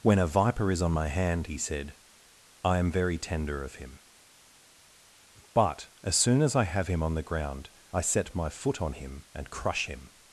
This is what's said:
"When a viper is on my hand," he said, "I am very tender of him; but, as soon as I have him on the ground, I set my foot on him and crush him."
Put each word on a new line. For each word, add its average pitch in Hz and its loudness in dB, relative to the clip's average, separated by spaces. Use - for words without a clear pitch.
"When 104 8
a 92 6
viper 98 2
is 87 0
on 85 4
my 80 0
hand," 85 0
he 78 -8
said, 71 -6
"I 90 4
am 90 2
very 90 0
tender 73 -4
of 67 -12
him; 67 -16
but, 95 0
as - -2
soon 127 4
as 143 2
I 123 4
have 87 -2
him 85 0
on 80 0
the 78 -4
ground, 71 -6
I 92 0
set - -2
my 82 -2
foot - -4
on 76 -4
him 67 -12
and 69 -10
crush - -4
him." 67 -12